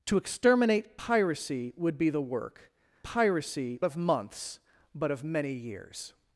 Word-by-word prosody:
To 200 - +3
exterminate 220 0 +4
piracy 150 - 0
would 165 -3 -1
be 160 -1 +3
the 150 -1 -1
work, 130 -2 -7 0.3
piracy 155 - 0
of 175 - -1
months, 170 -12 -2 0.4
but 155 -1 -2
of 140 -2 -4
many 150 -3 -2
years. 115 - -11
155 Hz, 130 wpm, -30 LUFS, 135-200 Hz, 0.4 s, exterminate